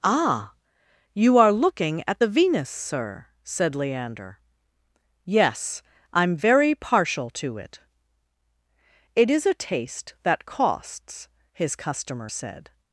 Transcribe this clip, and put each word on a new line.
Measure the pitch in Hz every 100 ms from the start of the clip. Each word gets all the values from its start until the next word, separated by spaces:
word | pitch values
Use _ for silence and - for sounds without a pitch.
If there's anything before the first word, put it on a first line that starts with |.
"Ah! | 185 269 320 120 104 _ _ _ _ _ _
you | 202 233 247
are | 214
looking | 208 349 - 160 160 -
at | 202
the | 226
Venus, | 226 370 254 135
sir," | - - 143 110 95 - _
said | - - 170
Leander. | 143 139 131 120 110 95 98 _ _ _ _ _ _ _ _
"Yes, | - 214 156 - - - _ _ _
I'm | 175 175 165
very | 214 269 294
partial | 302 - 226 165 - 120
to | - 143 110
it." | - - _ _ _ _ _ _ _ _ _ _ _ _ _ -
"It | 233
is | 302
a | 392
taste | - - 151 120 - - _
that | 180 156
costs," | - - 233 95 - - - - - _ _
his | - 156
customer | - - - - 127 107
said. | - 113 85 - _ _